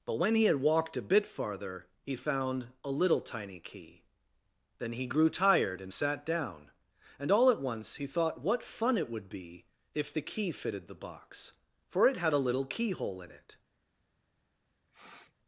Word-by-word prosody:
But -, -, -2 dB
when 205 Hz, +7 st, +2 dB
he 225 Hz, 0 st, +6 dB
had 150 Hz, -9 st, +4 dB
walked 160 Hz, +3 st, +2 dB
a -, -, -1 dB
bit 205 Hz, +3 st, +4 dB
farther, 95 Hz, -3 st, -7 dB, 0.2 s
he 140 Hz, -, -4 dB
found 130 Hz, -2 st, -2 dB, 0.2 s
a 140 Hz, -, -4 dB
little 170 Hz, +5 st, +3 dB
tiny 100 Hz, -6 st, -8 dB
key. -, -, -15 dB, 0.8 s
Then 115 Hz, -1 st, -4 dB
he 130 Hz, +2 st, -4 dB
grew 155 Hz, +5 st, +4 dB
tired 175 Hz, -, +4 dB
and 95 Hz, 0 st, -3 dB
sat 145 Hz, +6 st, +2 dB
down, 90 Hz, -, -3 dB, 0.5 s
and 140 Hz, +6 st, -2 dB
all 245 Hz, +5 st, +8 dB
at 230 Hz, -, -2 dB
once 115 Hz, -5 st, -2 dB
he 140 Hz, -, -5 dB
thought 160 Hz, -2 st, -1 dB
what 215 Hz, -, 0 dB
fun 235 Hz, +1 st, 0 dB
it 165 Hz, -, -2 dB
would 105 Hz, -4 st, -7 dB
be 90 Hz, -2 st, -12 dB, 0.3 s
if 150 Hz, -1 st, -3 dB
the 155 Hz, -, -1 dB
key 200 Hz, +3 st, -3 dB
fitted -, -, -6 dB
the -, -, -13 dB
box, -, -, -8 dB, 0.4 s
for -, -, +5 dB
it 265 Hz, -, +2 dB
had 160 Hz, -3 st, +1 dB
a 140 Hz, -2 st, +3 dB
little 130 Hz, +2 st, 0 dB
keyhole 150 Hz, -, -3 dB
in 90 Hz, -, -14 dB
it. -, -, -21 dB
140 Hz, 180 wpm, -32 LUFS, 110-170 Hz, 0.8 s, all